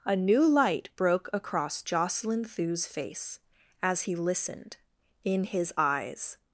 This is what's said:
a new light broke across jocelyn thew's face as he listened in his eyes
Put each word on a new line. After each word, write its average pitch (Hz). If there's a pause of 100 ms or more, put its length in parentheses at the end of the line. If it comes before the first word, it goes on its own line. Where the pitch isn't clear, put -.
a 196
new 202
light 269
broke 180
across 170
jocelyn 214
thew's 170
face - (440)
as 185
he 185
listened - (480)
in 190
his 185
eyes 143 (160)